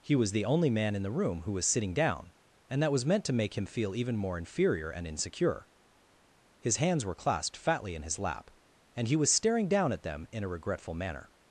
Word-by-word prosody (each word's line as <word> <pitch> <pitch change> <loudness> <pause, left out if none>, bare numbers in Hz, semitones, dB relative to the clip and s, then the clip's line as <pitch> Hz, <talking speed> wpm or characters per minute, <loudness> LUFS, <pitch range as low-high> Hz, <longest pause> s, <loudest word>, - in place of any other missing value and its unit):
He 150 - +2
was 115 -7 +3
the 105 -1 0
only 155 +5 +4
man 110 -3 +1
in 100 - -3
the 95 - -4
room 85 -5 -1
who 105 - -5
was 95 -3 +1
sitting 105 -7 +2
down, - - 0 0.4
and 135 +3 0
that 155 -1 +3
was 135 -3 +2
meant 200 +5 +3
to 135 - 0
make 110 -4 0
him 100 - -2
feel 105 0 -3
even 120 -1 -1
more 95 -3 -3
inferior 85 - 0
and 85 +1 -8
insecure. 75 -1 -1 0.9
His 120 -3 +2
hands 160 -2 +2
were 90 -3 -5
clasped - - -1
fatly 110 - -1
in 80 - -9
his 80 0 -3
lap, - - -5 0.4
and 120 -1 -2
he 150 - +3
was 150 -3 +5
staring 225 -1 +5
down 200 0 +3
at - - -5
them 80 0 -8
in 110 -2 -6
a - - -3
regretful 85 -2 -6
manner. 85 -5 -7
110 Hz, 230 wpm, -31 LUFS, 90-145 Hz, 0.9 s, was